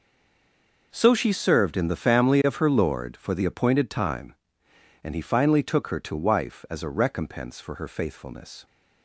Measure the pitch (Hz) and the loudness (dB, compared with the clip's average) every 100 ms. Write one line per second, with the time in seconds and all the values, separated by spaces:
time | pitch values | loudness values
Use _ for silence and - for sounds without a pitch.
0 | _ _ _ _ _ _ _ _ _ - | _ _ _ _ _ _ _ _ _ 2
1 | 233 247 220 190 - 139 95 85 85 85 | 4 4 0 0 4 4 4 0 -2 0
2 | 127 120 123 139 139 - 156 131 85 64 | 4 4 4 4 2 0 2 4 2 0
3 | 62 - - 90 90 - 123 135 - - | -6 -10 -6 -2 -2 0 0 2 0 -2
4 | 90 62 62 - _ _ _ _ _ _ | -4 -4 -10 -20 _ _ _ _ _ _
5 | 76 80 - 117 147 151 - 156 - 80 | -6 -6 -2 0 4 2 2 -2 -2 -8
6 | - 78 92 104 62 - - 82 80 73 | -6 -2 0 0 -2 -12 -12 -8 -6 -2
7 | 127 - 78 73 62 - - 71 - - | -2 -2 -8 -8 -12 -12 -12 -10 -8 -6
8 | 80 - 67 60 - - - _ _ _ | -6 -8 -14 -14 -16 -20 -20 _ _ _